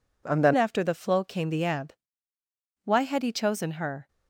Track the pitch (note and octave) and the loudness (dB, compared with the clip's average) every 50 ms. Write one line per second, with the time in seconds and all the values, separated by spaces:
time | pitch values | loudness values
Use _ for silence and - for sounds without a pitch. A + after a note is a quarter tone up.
0 | _ _ _ _ _ - D3 D#3 D3 C#3+ C#3 C4 A3+ A3 - G3+ F3+ F#3 G3+ - | _ _ _ _ _ -2 2 6 6 6 6 6 2 2 0 -2 -2 -2 -4 -4
1 | - - F#3 F#3 F#3+ - - F#3+ D#3+ D#3+ D#3+ D#3 E3 F3 D#3+ C#3 - D#3 _ _ | -2 0 0 0 0 -4 -6 -4 -4 -2 -2 -2 -2 -2 -4 -4 -6 -12 _ _
2 | _ _ _ _ _ _ _ _ _ _ _ _ _ _ _ _ _ G3+ G#3 A#3+ | _ _ _ _ _ _ _ _ _ _ _ _ _ _ _ _ _ 0 0 0
3 | C4+ C4 C#4+ C#4 B3+ A#3+ A3 - A3 G#3 G#3+ - F3+ D#3+ D#3+ D#3 E3+ D3 C#3 D3 | 2 0 -2 -2 -2 -2 -4 0 -2 -2 -2 -2 -4 -6 -6 -6 -6 -6 -6 -8
4 | C#3+ _ _ _ _ | -12 _ _ _ _